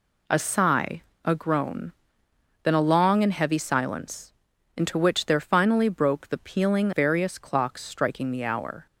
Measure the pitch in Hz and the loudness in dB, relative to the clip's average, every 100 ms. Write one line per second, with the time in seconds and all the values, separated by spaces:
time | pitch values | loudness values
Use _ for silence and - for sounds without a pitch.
0 | _ _ _ 156 - - 180 135 - 170 | _ _ _ -2 0 0 2 2 -2 -10
1 | _ _ - 165 160 151 139 - 170 _ | _ _ -4 -2 0 -2 -2 -8 -12 _
2 | _ _ _ _ _ _ - 160 156 165 | _ _ _ _ _ _ 0 2 4 4
3 | 185 208 208 180 151 156 - 131 131 85 | 4 4 2 0 -2 -2 0 -2 -2 -6
4 | - - - _ _ _ _ - 170 160 | -10 -16 -18 _ _ _ _ -6 -4 2
5 | 180 175 - 151 - 185 202 226 226 180 | 2 0 0 -2 2 2 4 2 0 2
6 | 147 143 - 143 - - 196 202 208 185 | 0 0 -6 -10 -6 -2 0 2 0 0
7 | 143 165 185 - - 139 127 - - - | 2 2 -2 -6 -4 -2 -2 -6 -16 -4
8 | 131 - 131 127 120 113 69 - - _ | -4 -2 -6 -4 -4 -4 -6 -14 -16 _